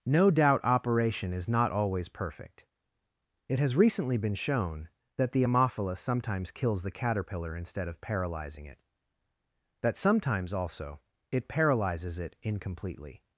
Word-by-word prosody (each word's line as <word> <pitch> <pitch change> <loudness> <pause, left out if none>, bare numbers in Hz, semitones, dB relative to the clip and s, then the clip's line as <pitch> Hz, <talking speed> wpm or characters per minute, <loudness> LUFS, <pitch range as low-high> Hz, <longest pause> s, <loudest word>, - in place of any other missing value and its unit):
No 170 +10 +6
doubt 145 -5 +6
operation 115 -5 +2
is 90 -1 -5
not 120 0 +3
always 95 -3 -1
perfect. - - -10 0.8
It 130 +1 -1
has 140 -3 +2
recently 195 - +4
been 105 -2 -2
shown 90 - -2 0.3
that 130 -2 +1
the 130 -1 +3
Ammophila 125 -7 +2
sometimes 110 -8 -3
kills 110 -8 -1
the 100 - -5
caterpillar 95 -8 -3
instead 85 +2 -5
of 85 - -10
paralyzing 80 -7 -5
it, 70 - -18 1.0
that 120 -1 +1
sometimes 135 - +2
also 80 -5 -6 0.3
it 130 -2 -2
paralyzes 95 - +1
it 85 -2 -8
incompletely. 95 - -7
105 Hz, 135 wpm, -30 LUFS, 90-125 Hz, 1.0 s, No